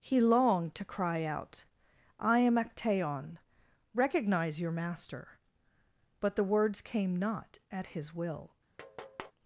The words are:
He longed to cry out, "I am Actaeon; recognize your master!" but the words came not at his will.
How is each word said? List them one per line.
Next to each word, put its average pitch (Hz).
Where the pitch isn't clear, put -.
He 262
longed 226
to 196
cry 170
out, -
"I 226
am 240
Actaeon; 170
recognize 202
your 170
master!" 165
but 202
the 208
words 214
came 190
not 196
at 185
his 151
will. 165